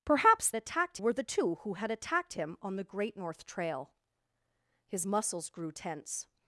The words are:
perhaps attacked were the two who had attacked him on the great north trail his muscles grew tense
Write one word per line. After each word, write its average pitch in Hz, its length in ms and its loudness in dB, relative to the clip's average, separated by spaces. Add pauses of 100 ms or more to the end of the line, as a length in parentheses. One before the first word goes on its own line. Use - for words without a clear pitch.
perhaps 427 500 6
attacked 339 420 -2
were 220 180 2
the 269 100 0
two 190 380 2
who 202 120 -4
had 214 180 -4
attacked 330 420 -2
him 165 280 -4
on 190 140 -4
the 190 80 -4
great 202 340 -4
north 170 280 -8
trail 151 460 -4 (960)
his 185 180 -4
muscles 196 460 -2
grew 165 220 -8
tense - 560 -8 (200)